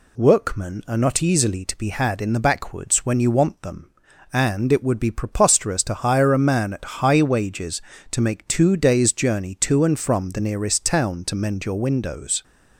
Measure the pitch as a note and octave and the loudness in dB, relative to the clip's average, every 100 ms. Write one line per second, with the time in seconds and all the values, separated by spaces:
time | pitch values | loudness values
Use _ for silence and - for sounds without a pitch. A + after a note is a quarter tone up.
0 | _ - A#2+ G#3+ - - F2+ G2+ - A2+ | _ 2 6 6 2 -6 -6 -10 -6 0
1 | B2+ - E3 F3 A#2 F#2 F#2 - G#2+ - | 0 0 0 2 0 -2 -8 -8 -8 -2
2 | B2 G2 G#2 A#2 C3 C3+ - F2+ F#2 - | -2 -2 -2 0 0 0 -6 -12 -4 -2
3 | B2 B2 A#2+ A#2+ D#3 - F#2+ E2 - _ | 0 2 2 2 0 -2 -12 -12 -18 _
4 | _ - - B2+ B2+ F#2+ B2+ C#3+ B2+ A#2 | _ -20 -6 -2 0 0 2 2 2 0
5 | A#2 - F#2+ - G#3+ - A2+ F#2 - G#2+ | -2 -4 -8 2 2 2 0 -4 -4 -2
6 | A#2+ C3 C#3 C3+ C#3 B2+ G#2 G2 - - | 0 2 4 4 2 0 -2 -8 -12 -2
7 | C3 D3+ D3 A#2+ G2+ - E2+ - - - | 2 4 4 0 -2 -6 -8 -10 -14 -20
8 | - - A2+ G#2+ - - E3+ F#3+ C#3 B2 | -8 -2 0 -2 -4 2 4 4 4 4
9 | A#2+ - C3 G#2 F#2 G2 - C#3 E3 D3+ | 2 0 -2 -2 -6 -4 0 2 2 0
10 | - A2 F#2 G#2 G#2+ G#2 G#2 - - E3+ | 0 0 -2 -4 -4 -2 -2 -2 0 0
11 | A2+ F2 F2+ G2+ G#2 G2 G#2 G2 B2+ C3+ | 0 -4 -6 -4 -2 -4 -4 -2 0 0
12 | F#2+ B1+ - - _ _ _ | -2 -8 -6 -8 _ _ _